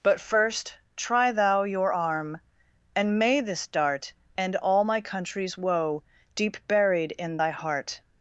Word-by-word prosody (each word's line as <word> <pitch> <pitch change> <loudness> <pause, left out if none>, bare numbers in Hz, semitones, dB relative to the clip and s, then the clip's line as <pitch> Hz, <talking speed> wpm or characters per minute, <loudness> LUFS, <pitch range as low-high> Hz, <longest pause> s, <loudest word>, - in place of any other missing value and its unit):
But 200 - +5
first, 220 +1 +1 0.2
try 245 +1 +3
thou 200 -3 +4
your 195 -1 0
arm; 160 -2 -2 0.5
and 210 +2 +2
may 245 +6 +5
this 195 - -4
dart 145 -2 -1 0.2
End 190 0 -2
all 195 +2 +4
my 220 +1 +1
country's 190 -2 -6
woe, 165 -5 0 0.3
deep 215 0 0
buried 190 -6 +3
in 165 -2 -6
thy 160 0 +2
heart." 155 -3 -5
190 Hz, 145 wpm, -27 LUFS, 165-210 Hz, 0.5 s, But